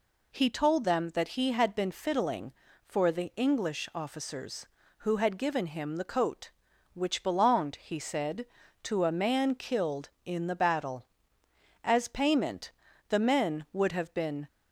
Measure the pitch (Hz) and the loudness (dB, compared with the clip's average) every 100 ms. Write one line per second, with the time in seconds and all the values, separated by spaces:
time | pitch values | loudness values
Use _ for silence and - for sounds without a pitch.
0 | _ _ _ - 262 - 294 320 214 170 | _ _ _ -2 -2 2 2 2 2 0
1 | 170 170 165 - 262 233 226 202 190 - | 0 -2 -2 -2 -2 2 0 0 -2 -2
2 | - 269 170 110 113 _ _ - _ 202 | -2 0 0 -4 -10 _ _ -20 _ 2
3 | 180 165 180 - 262 277 175 147 - 175 | 2 2 -6 0 2 2 0 -4 -8 -8
4 | 151 156 - 143 - - - _ _ _ | -8 -10 -10 -10 -10 -12 -14 _ _ _
5 | 214 220 220 190 277 269 170 156 151 160 | -2 0 0 0 -2 -2 -4 -4 -6 -4
6 | 185 254 202 - - _ _ _ _ 180 | -2 0 0 -2 -18 _ _ _ _ -4
7 | 180 - 190 180 233 233 147 - - 160 | -4 -2 -2 4 4 4 0 -8 -10 -8
8 | - 156 147 190 240 - - _ - 202 | -4 -2 -2 -4 -10 -16 -20 _ -4 2
9 | 170 165 208 262 269 262 - 240 165 143 | 2 2 0 2 2 0 -2 0 0 -2
10 | - _ - 175 170 180 175 160 143 127 | -10 _ -6 -4 -4 2 2 2 -2 -8
11 | - _ _ _ _ _ _ _ - 233 | -14 _ _ _ _ _ _ _ 2 2
12 | 240 - 285 302 151 95 - _ _ _ | 2 0 2 4 2 -4 -14 _ _ _
13 | _ 208 226 277 190 151 151 190 196 175 | _ 2 4 4 2 -2 -6 0 0 0
14 | 165 - 160 143 147 _ _ | -4 -4 -4 -4 -8 _ _